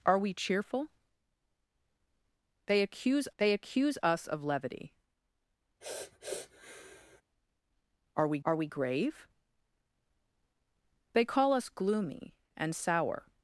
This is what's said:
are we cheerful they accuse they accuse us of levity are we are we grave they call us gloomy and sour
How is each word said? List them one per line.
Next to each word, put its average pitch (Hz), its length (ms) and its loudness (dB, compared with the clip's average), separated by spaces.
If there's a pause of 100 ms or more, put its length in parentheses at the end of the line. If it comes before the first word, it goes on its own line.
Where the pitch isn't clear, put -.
are 185 140 6
we 196 160 0
cheerful 208 540 -2 (1800)
they 202 160 4
accuse 262 560 0
they 208 160 4
accuse 262 500 0
us 170 240 2
of 147 180 -6
levity 143 500 -4 (3250)
are 151 120 2
we 147 160 0
are 165 120 2
we 156 120 -2
grave 147 600 -2 (1800)
they 233 120 4
call 277 280 4
us 262 160 0
gloomy 202 680 -2 (180)
and 160 180 -2
sour - 560 -2 (140)